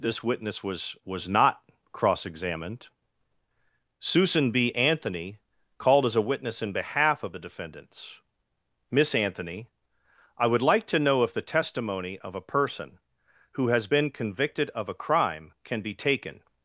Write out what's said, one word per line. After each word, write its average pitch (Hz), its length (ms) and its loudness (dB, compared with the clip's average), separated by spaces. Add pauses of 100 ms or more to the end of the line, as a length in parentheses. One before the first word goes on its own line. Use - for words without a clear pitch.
This 113 220 -4
witness 110 400 -4
was 95 320 -6 (100)
was 90 240 -6
not 110 320 4 (300)
cross 95 340 2
examined. 85 640 -6 (1120)
SUSAN 170 500 2
B. 120 240 2
ANTHONY, 104 640 -2 (400)
called 135 300 4
as 107 80 -2
a 107 120 4
witness 127 360 -4
in 104 100 -4
behalf 143 500 0
of 90 120 -8
the 90 60 -12
defendants. 80 840 -14 (720)
MISS 147 200 4
ANTHONY: 98 540 -2 (720)
I 120 100 2
would 117 160 4
like 185 240 4
to 160 140 2
know 139 240 4
if 113 80 -4
the - 180 -6
testimony 101 680 -2
of 92 140 -12
a 92 180 -10
person 120 480 -2 (540)
who 131 160 0
has 117 200 2
been 147 240 2
convicted 135 640 -2
of 104 160 -4
a 95 100 -8
crime, 87 540 0 (100)
can 113 160 -4
be 104 140 -8
taken? - 480 -4 (220)